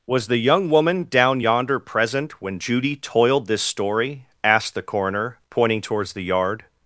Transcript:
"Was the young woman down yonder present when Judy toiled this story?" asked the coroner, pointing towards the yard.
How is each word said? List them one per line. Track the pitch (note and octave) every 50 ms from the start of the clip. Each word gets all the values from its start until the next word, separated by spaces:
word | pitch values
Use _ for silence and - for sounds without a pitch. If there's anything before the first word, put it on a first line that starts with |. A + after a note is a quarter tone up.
| _
"Was | - B2+ C3 G#2+
the | G#2 B2
young | A#2+ A2+ C3 D#3 F#3+ G3 E3
woman | D#3 D#3 D#3 E3 F3+ F#3 E3+ -
down | - B2+ B2 C3 C3+ C3
yonder | A2+ A2+ A2+ A#2+ B2+ B2+ C#3 B2
present | - - - A2 A2+ A2 B2 C3+ D3 D#3 - _
when | - F#2+ F#2+
Judy | F2+ - - A#2+ B2+ B2+ C#3+ C#3+
toiled | C#3 - - - A2+ A#2 B2 C3+ C#3 A2+
this | F#2+ A2 G2
story?" | - - - - G2+ G2+ G#2 A2+ A#2+ C3+ C#3+ C3+ B2+ _ _ _ -
asked | G#2+ A2 A2 - - _
the | G2+
coroner, | F2+ - - G2+ F#2+ F#2+ G2 G#2 A2 B2 A#2+ _ _ _
pointing | - B2 A#2 A2+ A2 G#2+
towards | G2+ - A2 G#2 G2+ F#2
the | - G2+
yard. | F2+ F2 F#2 F#2 F#2 F#2 A2 A2 - _ _ _ _